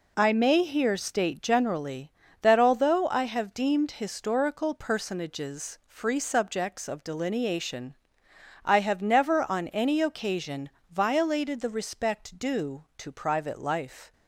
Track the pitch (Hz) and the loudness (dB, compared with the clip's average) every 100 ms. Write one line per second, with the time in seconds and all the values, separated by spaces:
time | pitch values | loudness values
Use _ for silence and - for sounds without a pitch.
0 | _ - 214 220 247 320 349 285 254 196 | _ 2 2 4 4 4 2 0 2 0
1 | - - 175 143 - 233 240 165 143 131 | -2 0 0 -2 2 2 2 -2 -4 -8
2 | 139 _ _ _ 220 226 247 240 277 349 | -12 _ _ _ 4 6 6 4 4 2
3 | 370 247 254 233 202 - 269 294 294 - | 2 -2 -2 -4 -6 -2 0 2 0 -4
4 | 202 - 214 240 294 285 311 294 - 220 | -8 -6 -2 0 0 -2 -4 -4 -4 -4
5 | - 180 165 - 143 143 - - _ - | -2 -6 -6 -8 -10 -8 -12 -14 _ -6
6 | 220 269 - 247 202 185 185 - - 147 | -2 -2 0 0 0 -4 -4 -6 -10 -10
7 | - 156 175 226 233 170 - 123 127 - | -8 -4 -4 -2 -2 -2 -4 -8 -12 -16
8 | _ _ _ - - - - 202 202 190 | _ _ _ -20 -20 -10 2 2 4 -2
9 | 202 240 277 320 - 185 175 208 254 302 | 4 4 4 0 2 -4 -2 -2 0 2
10 | 311 - 214 185 156 139 139 _ _ 175 | 0 -2 -4 -4 -4 -8 -10 _ _ -2
11 | 208 294 330 302 285 269 233 220 - - | 2 2 2 0 -2 -4 -4 -4 -8 -4
12 | 226 208 - 180 262 254 147 139 _ - | -2 -2 -10 -6 -2 -2 -2 -8 _ -16
13 | 156 - 156 156 151 - 143 165 131 - | -16 -6 -2 -2 -2 -6 -4 -4 -6 -16
14 | - _ | -20 _